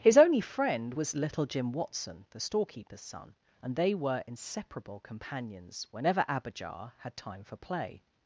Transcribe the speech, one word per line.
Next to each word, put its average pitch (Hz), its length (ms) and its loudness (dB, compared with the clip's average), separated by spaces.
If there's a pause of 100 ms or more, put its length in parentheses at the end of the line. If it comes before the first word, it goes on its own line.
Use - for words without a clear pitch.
His 220 160 10
only 302 240 10
friend 127 540 -2
was 147 200 -2
little 151 320 0
Jim 123 280 -2
Watson, - 560 -6
the 110 100 -16
storekeeper's - 640 -4
son, - 320 -14 (300)
and 127 120 -4
they 185 200 2
were 135 320 -2
inseparable 117 720 -10
companions 110 920 -10
whenever 165 380 0
Abijah 113 720 -8
had - 180 -14
time 98 260 -12
for 104 140 -14
play. 127 460 -8 (240)